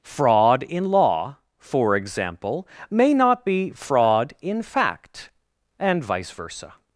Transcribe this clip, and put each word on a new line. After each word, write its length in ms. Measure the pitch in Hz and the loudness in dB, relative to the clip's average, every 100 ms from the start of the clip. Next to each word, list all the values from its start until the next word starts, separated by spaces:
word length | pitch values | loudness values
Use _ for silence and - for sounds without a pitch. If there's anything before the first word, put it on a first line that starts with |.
Fraud 600 | - - 131 110 113 131 | -14 0 4 4 4 2
in 260 | - 175 190 | -2 -6 0
law, 460 | 196 143 80 101 139 _ _ | 2 2 0 -6 -12 _ _
for 380 | - 139 110 101 | -4 0 2 0
example, 720 | 98 - 90 85 101 151 - - - | -2 -6 -6 -6 -6 -8 -10 -20 -4
may 220 | 220 269 | 2 2
not 320 | 277 254 247 | 4 2 2
be 260 | - 190 190 | -2 -2 -4
fraud 640 | - - 131 113 110 117 - | -10 0 2 4 4 0 -8
in 220 | 180 220 | -8 -6
fact, 680 | 220 269 131 - _ - - _ _ _ _ _ | -4 -2 -2 -4 _ -20 -20 _ _ _ _ _
and 240 | 196 180 | -2 -2
vice 280 | 113 92 90 | -2 -6 -6
versa. 440 | - 80 - 73 - _ | -14 -14 -16 -20 -20 _